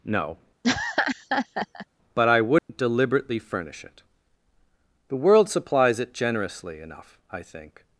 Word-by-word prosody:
"No, - - -4 1.7
but 115 -1 +3
I 115 -1 +6
wouldn't 150 +10 +1
deliberately 125 0 0
furnish 90 -9 -9
it. - - -23 1.1
The 135 - -5
world 200 +7 +6
supplies 130 -8 +2
it 125 0 -6
generously 110 -10 -5
enough, 80 -2 -19
I - - -10
think. 75 -1 -20
120 Hz, 115 wpm, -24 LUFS, 105-130 Hz, 1.7 s, I